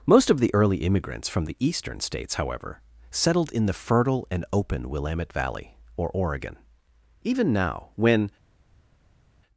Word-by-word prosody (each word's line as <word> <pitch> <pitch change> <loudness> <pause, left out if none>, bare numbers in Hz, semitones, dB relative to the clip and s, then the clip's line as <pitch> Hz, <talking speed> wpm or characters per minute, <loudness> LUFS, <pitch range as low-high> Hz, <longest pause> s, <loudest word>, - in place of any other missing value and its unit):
Most 240 +7 +8
of - - +5
the 115 - +3
early 105 -2 +5
immigrants 90 +2 -1
from - - -2
the 80 - -8
Eastern - - -2
States, - - -4
however, 60 0 -6 0.3
settled 170 -2 +2
in 110 -2 +1
the 95 - +1
fertile 120 +5 +1
and 90 -2 -3
open 95 -11 -1
Willamette 75 +4 -5
Valley 65 - -5 0.2
or - - -2
Oregon. 85 -7 -4 0.7
Even 245 - +2
now, 95 -3 -1
when 110 -2 +4
100 Hz, 145 wpm, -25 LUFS, 85-120 Hz, 0.7 s, Most